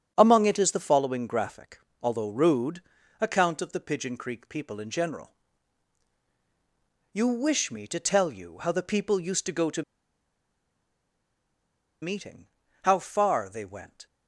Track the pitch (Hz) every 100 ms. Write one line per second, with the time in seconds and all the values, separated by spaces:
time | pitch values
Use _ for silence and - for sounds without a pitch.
0 | _ - 220 226 208 202 185 185 - 143
1 | 135 127 117 117 98 - - - _ _
2 | 120 113 104 107 170 131 127 175 _ _
3 | _ _ 220 196 175 156 185 175 - 143
4 | 127 123 127 120 _ 151 143 104 107 165
5 | 170 87 - _ _ _ _ _ _ _
6 | _ _ _ _ _ _ _ _ _ _
7 | _ 196 247 240 294 277 - 110 104 175
8 | - 196 175 101 85 82 165 175 180 208
9 | 202 196 170 190 - 165 160 160 151 _
10 | _ _ _ _ _ _ _ _ _ _
11 | _ _ _ _ _ _ _ _ _ _
12 | 160 202 - - - _ _ _ 185 190
13 | - - 208 139 95 107 98 98 - _
14 | - _